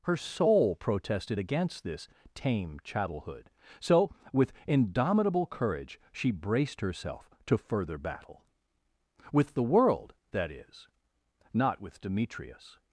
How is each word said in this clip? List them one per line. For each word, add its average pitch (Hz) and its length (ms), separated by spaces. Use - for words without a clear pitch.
Her 175 140
soul 196 580
protested 101 640
against 139 460
this 80 240
tame 92 500
chattelhood, 85 640
so 180 320
with 131 220
indomitable 165 800
courage 87 540
she - 200
braced 107 500
herself 87 480
to 117 100
further 85 400
battle. 73 480
With 143 220
the 127 80
world, 202 500
that 87 200
is, - 360
not 123 280
with 98 180
Demetrius. 98 800